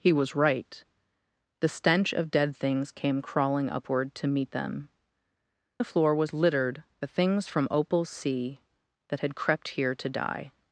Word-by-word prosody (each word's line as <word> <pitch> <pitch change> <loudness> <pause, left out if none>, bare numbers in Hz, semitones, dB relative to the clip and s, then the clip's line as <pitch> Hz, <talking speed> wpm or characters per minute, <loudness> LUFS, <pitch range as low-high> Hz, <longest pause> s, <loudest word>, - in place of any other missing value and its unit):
He 180 - +7
was 140 -4 +2
right. 145 -5 +1 0.8
The 160 - +3
stench 180 +5 +3
of 165 -2 -2
dead 145 -2 +3
things 135 +1 -1
came 140 -1 -1
crawling 140 -1 +1
upward 130 +1 -2
to - - -3
meet 140 -2 0
them. 145 +2 -6 0.9
The 245 - -3
floor 155 -3 +4
was 155 0 0
littered 145 -4 +2 0.2
the 140 - -4
things 190 +6 +1
from 150 -4 +1
Opal's 165 +3 +1
sea 130 -1 -4 0.5
that 145 - -4
had 145 -1 -2
crept 155 -1 0
here 130 -2 0
to 135 - -5
die. 135 - -5
145 Hz, 160 wpm, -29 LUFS, 135-160 Hz, 0.9 s, He